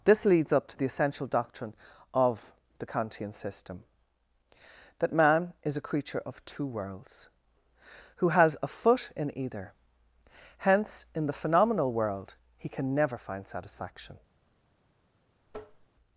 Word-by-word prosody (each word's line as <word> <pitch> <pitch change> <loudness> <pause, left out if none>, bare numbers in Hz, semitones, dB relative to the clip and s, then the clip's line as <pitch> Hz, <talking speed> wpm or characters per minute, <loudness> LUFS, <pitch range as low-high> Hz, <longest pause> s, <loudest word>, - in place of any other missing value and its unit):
This 215 +2 +7
leads 170 -7 +5
up 140 -3 +3
to - - -10
the 135 - -1
essential 140 +1 0
doctrine 120 -1 -4 0.4
of 125 -4 +1 0.3
the - - -9
Kantian 110 -2 -5
system: 95 -3 -6 1.1
that 170 - -1
man 160 +2 +5
is 150 -1 -1
a 145 - -7
creature 145 -3 -3
of - - -12
two 145 - -2
worlds, 100 -7 -9 0.9
who 175 - +2
has 165 -3 +6
a - - -1
foot 235 - +2
in 150 -2 -5
either; 115 -8 -8 0.9
hence 195 +2 +3
in 155 -2 -2
the 145 - -4
phenomenal 170 - +3
world 105 -4 -3 0.2
he - - -10
can 135 -2 -4
never 145 -5 +1
find 95 -2 -10
satisfaction. - - -7
140 Hz, 130 wpm, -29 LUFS, 115-160 Hz, 1.1 s, This